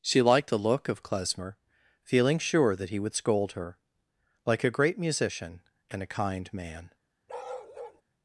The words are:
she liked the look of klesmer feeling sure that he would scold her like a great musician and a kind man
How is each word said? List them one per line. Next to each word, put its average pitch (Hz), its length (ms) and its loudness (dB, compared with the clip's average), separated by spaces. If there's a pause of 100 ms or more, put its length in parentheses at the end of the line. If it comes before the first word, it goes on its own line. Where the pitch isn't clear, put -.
she - 200 4
liked 123 280 6
the 113 100 0
look 110 300 0
of 107 140 -4
klesmer 92 540 -6 (460)
feeling 131 360 4
sure 143 360 2
that 92 160 -6
he 104 100 -4
would 104 140 -4
scold 101 380 0
her 87 260 -10 (680)
like 113 180 2
a 127 60 2
great 147 280 0
musician 104 640 -4 (280)
and 98 120 -8
a - 120 -12
kind 95 400 -4
man 85 360 -12 (1400)